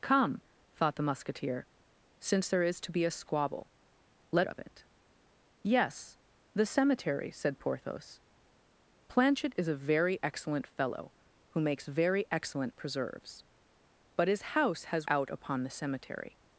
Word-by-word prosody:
"Come," 270 0 +4 0.3
thought 155 -2 +2
the 150 - -2
musketeer, 135 -3 -3 0.5
"since 195 -1 +2
there 185 -2 +4
is 175 +1 0
to - - -6
be 175 -1 +2
a 170 - +1
squabble, 150 -3 -2 0.6
let - - +5
of - - -9
it." - - -16 0.8
"Yes, 245 +5 +2 0.4
the 215 +1 +4
cemetery," 250 - +2
said 145 -2 -2
Porthos. - - -6 0.9
"Planchet 275 +2 +4
is 180 - 0
a 155 -2 +1
very 155 +7 +3
excellent 145 0 -2
fellow, - - -4 0.4
who 165 - -1
makes 145 -2 0
very 175 +7 +3
excellent 140 -6 -2
preserves; 135 -3 -6 0.7
but 175 +1 +4
his 200 0 0
house 280 - +3
has 165 -2 -2
out 140 -2 +3
upon 135 -3 -3
the 130 - -5
cemetery. 135 -2 -6
160 Hz, 135 wpm, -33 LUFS, 145-195 Hz, 0.9 s, let